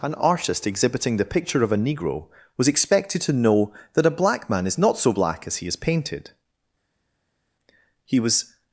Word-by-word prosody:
An 140 Hz, +2 st, -4 dB
artist 175 Hz, +2 st, 0 dB
exhibiting 115 Hz, +3 st, 0 dB
the 100 Hz, -, 0 dB
picture 175 Hz, -7 st, -1 dB
of 110 Hz, -, +1 dB
a 105 Hz, -, +2 dB
negro 140 Hz, +8 st, -3 dB, 0.3 s
was 125 Hz, -, +2 dB
expected 190 Hz, +5 st, +2 dB
to 160 Hz, -, 0 dB
know 105 Hz, -4 st, +3 dB, 0.2 s
that 160 Hz, -, +2 dB
a 165 Hz, -, +6 dB
black 185 Hz, +5 st, 0 dB
man 95 Hz, 0 st, -1 dB
is 95 Hz, -, -2 dB
not -, -, +3 dB
so -, -, +2 dB
black -, -, -2 dB
as -, -, -3 dB
he 90 Hz, -, -8 dB
is 85 Hz, 0 st, -3 dB
painted. 150 Hz, -, -4 dB, 1.7 s
He 130 Hz, -, +1 dB
was 115 Hz, -1 st, +1 dB
125 Hz, 180 wpm, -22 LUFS, 105-165 Hz, 1.7 s, a